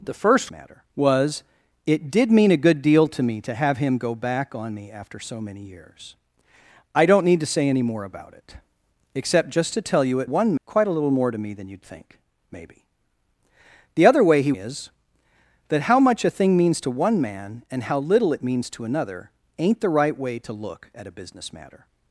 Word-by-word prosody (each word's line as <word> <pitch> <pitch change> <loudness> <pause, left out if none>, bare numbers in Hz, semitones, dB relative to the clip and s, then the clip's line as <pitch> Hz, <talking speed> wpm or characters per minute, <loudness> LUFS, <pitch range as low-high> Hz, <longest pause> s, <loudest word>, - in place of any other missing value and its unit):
The - - -9
first - - +2
matter - - -22
was, 140 +1 +1 0.4
it 155 -2 -1
did 230 +3 +2
mean 215 -3 +6
a 170 - +5
good 160 -1 +3
deal 155 +1 +4
to 140 - -6
me 115 -3 -3
to 125 +2 -9
have 140 -2 -1
him 135 -4 -1
go 120 -1 -6
back 125 +4 -5
on 110 0 -9
me 100 -1 -14
after 105 0 -17
so 115 +1 -12
many 100 -2 -12
years. 90 -5 -20 0.8
I 160 - +5
don't 195 -1 +5
need 175 -1 +3
to 150 - -4
say 145 0 0
any 130 -2 0
more 110 -4 -5
about 95 - -17
it, - - -24 0.6
except 155 +3 0
just 165 +4 -2
to 225 - -3
tell 140 -6 0
you 130 0 -2
it 130 -1 -7
one 190 - 0
quite 215 -1 +1
a - - -2
little 150 -4 -1
more 130 -2 0
to 110 - -9
me 105 -1 -9
than 100 -1 -16
you'd 95 -2 -19
think, - - -22 0.3
maybe. - - -21 1.1
The - - +4
other - - +7
way 150 -4 +5
he 145 0 0
is, 130 +3 -8 0.8
that 150 -2 -1
how 240 +3 +4
much 255 -4 +3
a 180 - +1
thing 190 +1 +1
means 170 -3 +2
to 135 - -5
one 185 - 0
man 100 +3 -9
and 130 -3 -8
how 140 +4 -2
little 205 - +1
it - - -7
means 125 -1 -4
to 120 - -12
another 105 - -7 0.3
ain't 205 +8 0
the - - 0
right 150 -1 +1
way 125 -3 -7
to 120 - -13
look 105 0 -14
at - - -16
a - - -18
business - - -15
matter." - - -22
135 Hz, 215 wpm, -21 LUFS, 115-165 Hz, 1.1 s, other